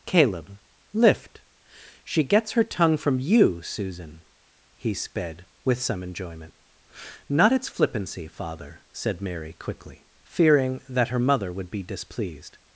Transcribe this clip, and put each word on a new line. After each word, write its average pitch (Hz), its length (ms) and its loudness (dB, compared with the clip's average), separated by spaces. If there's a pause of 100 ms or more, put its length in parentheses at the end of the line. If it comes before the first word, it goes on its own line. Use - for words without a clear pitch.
Caleb 101 520 2 (360)
lift. - 480 2 (600)
"She - 200 0
gets 202 300 2
her 226 100 4
tongue 165 340 2
from 131 220 0
you, 135 420 4
Susan," 85 600 -8 (540)
he 110 180 -4
sped, 87 520 -8 (180)
with 127 180 0
some 90 220 -4
enjoyment. 85 500 -10 (760)
"Not 170 240 4
its 262 160 -2
flippancy, 98 580 -2
father," 82 540 -10 (100)
said 95 300 -4
Mary, 82 320 -6
quickly, - 540 -12 (160)
fearing 139 680 2
that 123 200 0
her 123 100 0
mother 120 340 2
would 92 180 -6
be 101 120 -4
displeased. 90 760 -8 (180)